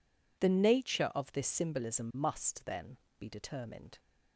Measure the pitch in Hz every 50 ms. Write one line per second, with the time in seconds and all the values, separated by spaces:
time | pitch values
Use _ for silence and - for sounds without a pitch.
0 | _ _ _ _ _ _ _ _ - 185 185 185 196 214 240 262 262 - - -
1 | 151 - - 143 139 - - 143 131 - - - 175 165 151 139 117 113 113 -
2 | 117 117 120 131 147 151 - - - - - - - - 98 87 80 98 127 _
3 | _ _ _ _ 104 107 - 107 - - 156 135 120 107 - - - - - -
4 | _ _ _ _ _ _ _